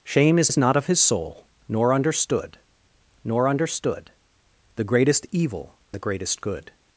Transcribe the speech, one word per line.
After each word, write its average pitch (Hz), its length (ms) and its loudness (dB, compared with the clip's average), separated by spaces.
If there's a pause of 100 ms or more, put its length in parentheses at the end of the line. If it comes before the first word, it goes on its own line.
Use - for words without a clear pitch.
Shame 156 360 4
is 160 120 2
is - 120 0
not 135 200 4
of 139 100 -2
his 180 140 0
soul; - 460 -2 (220)
nor 113 240 2
understood 135 680 -2 (640)
nor 120 240 0
understood, 143 640 -4 (640)
The 113 80 -4
greatest 123 480 2
evil 113 440 -4 (180)
the 101 60 -10
greatest 95 420 -6
good. 92 300 -8 (240)